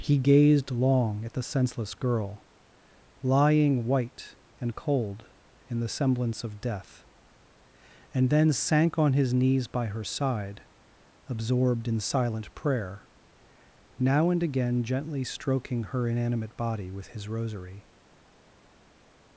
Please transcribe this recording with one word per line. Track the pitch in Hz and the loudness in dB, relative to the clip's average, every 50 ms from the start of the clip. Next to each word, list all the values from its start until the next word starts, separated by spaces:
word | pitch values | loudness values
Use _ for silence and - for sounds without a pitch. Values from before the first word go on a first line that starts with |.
He | - - 143 | 2 2 2
gazed | 139 123 139 139 143 147 147 151 143 131 - | 4 6 6 6 8 8 8 6 4 2 -2
long | 127 120 127 135 135 131 123 110 104 104 117 | -2 0 2 4 4 4 2 0 -2 -4 -6
at | 117 - | -6 -6
the | 131 123 | -6 -8
senseless | - - 139 127 123 - - 110 98 - | -4 0 0 0 0 0 -4 -6 -8 -6
girl, | _ - 123 120 113 104 95 104 - - _ _ _ _ _ _ _ _ _ _ - _ _ _ - | _ -2 0 0 0 -2 -4 -8 -14 -18 _ _ _ _ _ _ _ _ _ _ -20 _ _ _ -6
lying | - 127 131 139 143 151 151 151 151 147 139 123 113 | 0 2 4 4 4 6 6 4 4 4 2 2 0
white | 117 135 135 120 120 _ - - - - _ _ _ _ _ | 0 0 0 -2 -4 _ -16 -18 -18 -20 _ _ _ _ _
and | 127 120 110 | -6 -6 -6
cold | - - 151 143 131 113 101 101 110 - - - _ _ _ _ - _ - | -4 -2 0 0 0 0 -2 -6 -10 -14 -20 -20 _ _ _ _ -20 _ -6
in | 120 117 | -4 -4
the | 117 | -2
semblance | 113 - - 143 131 127 123 123 117 110 - - | -4 -4 0 0 0 2 2 0 -4 -4 -4 -8
of | 110 104 104 | -10 -10 -6
death, | - 123 107 95 90 - - - - - _ - _ _ _ _ _ _ _ _ _ _ _ - - - - - - - | -6 -6 -6 -6 -8 -14 -20 -20 -20 -20 _ -20 _ _ _ _ _ _ _ _ _ _ _ -20 -20 -20 -20 -20 -20 -6
and | - 131 127 123 | 0 0 2 4
then | 147 151 156 160 | 4 4 4 4
sank | 139 - - - 156 151 160 165 - | 2 2 0 0 2 2 2 2 2
on | - 156 147 131 | 2 2 2 4
his | 143 139 123 123 | 2 2 2 2
knees | 127 131 131 131 131 127 | 2 2 2 2 0 -2
by | - - 123 120 | -2 -4 -4 -4
her | 107 101 113 107 | -4 -6 -6 -8
side, | - - - 143 135 123 107 101 98 104 - - _ _ _ _ _ _ _ - _ _ _ _ - | -8 -6 -4 -2 -2 -2 -2 -4 -6 -10 -14 -18 _ _ _ _ _ _ _ -20 _ _ _ _ -8
absorbed | 123 113 113 110 127 123 127 127 123 117 113 | -6 -4 -2 0 2 2 2 2 0 0 -2
in | 120 113 110 | -2 -2 -2
silent | - - - 135 123 120 110 113 110 - _ | -2 -2 -2 0 0 0 -2 -6 -8 -10 _
prayer, | - - 151 135 120 101 92 98 101 - _ _ - _ _ _ _ - _ _ _ _ - _ _ _ _ - - | -4 -2 -2 -2 0 -4 -6 -10 -14 -18 _ _ -20 _ _ _ _ -20 _ _ _ _ -20 _ _ _ _ -4 0
now | 123 131 135 147 160 175 | 0 2 4 4 2 2
and | 180 175 | 2 0
again | 170 156 127 127 123 120 123 123 117 | 0 0 0 0 0 2 0 0 0
gently | 110 127 131 151 156 151 139 127 | 0 -2 -4 -4 -4 -6 -6 -6
stroking | - - - - 131 131 131 - - 127 117 110 | -6 -8 -6 -2 0 0 0 0 -2 -4 -4 -4
her | - - 127 120 | -4 -4 -2 0
inanimate | 117 117 120 120 120 123 117 110 110 - | 0 0 0 0 0 0 -2 -4 -6 -6
body | - 117 117 113 107 95 92 | -4 -4 -4 -4 -4 -6 -8
with | 95 98 95 - | -8 -10 -12 -10
his | - 107 101 104 | -12 -10 -8 -6
rosary. | 113 113 113 113 110 98 90 90 92 104 - - _ _ _ _ _ _ _ _ _ _ _ _ _ _ _ _ _ _ _ _ _ _ _ _ _ _ _ _ _ | -4 -4 -4 -4 -6 -8 -12 -12 -16 -18 -20 -20 _ _ _ _ _ _ _ _ _ _ _ _ _ _ _ _ _ _ _ _ _ _ _ _ _ _ _ _ _